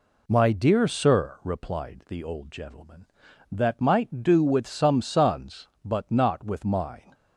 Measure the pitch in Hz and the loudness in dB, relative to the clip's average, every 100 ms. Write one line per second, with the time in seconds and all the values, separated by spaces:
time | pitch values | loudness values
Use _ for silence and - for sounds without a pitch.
0 | _ _ - 117 113 104 127 214 220 - | _ _ 0 2 2 2 2 2 0 0
1 | 147 117 67 - 90 85 - 82 64 62 | 4 4 2 -10 -8 -8 -6 -8 -8 -16
2 | _ 87 80 80 71 - 76 73 76 85 | _ -10 -8 -10 -12 -16 -16 -18 -20 -20
3 | 98 _ - - _ 98 120 - 127 202 | -20 _ -20 -20 _ -2 -2 0 0 2
4 | 247 131 117 170 147 135 120 - 151 139 | 0 -4 2 4 4 0 -2 0 2 2
5 | - 165 139 76 65 - - _ 101 104 | 0 2 2 0 -12 -20 -20 _ -6 -6
6 | - 117 123 82 104 95 104 98 76 62 | 0 0 2 -2 -8 -6 -2 -2 -4 -12
7 | _ _ _ | _ _ _